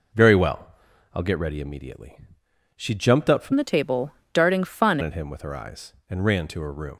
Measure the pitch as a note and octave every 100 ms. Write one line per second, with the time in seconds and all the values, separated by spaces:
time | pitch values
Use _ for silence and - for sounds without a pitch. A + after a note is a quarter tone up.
0 | _ G#2+ A2+ G2 E2 - - _ _ _
1 | _ - F2+ F2 D#2+ D2 C#2+ C#2+ C2 -
2 | A#1+ - - - _ _ _ _ - G#2
3 | A#2+ C3+ D3+ C#3 - C4+ C#4+ E3 C3+ B2+
4 | C#3 _ _ - E3+ F#3+ F#3 - A3 D#3
5 | D2+ D2+ C#2+ C#2+ D2+ C#2 A1 - - _
6 | _ F#2 G#2 F#2+ D#2 F2 D2 C#2 D2+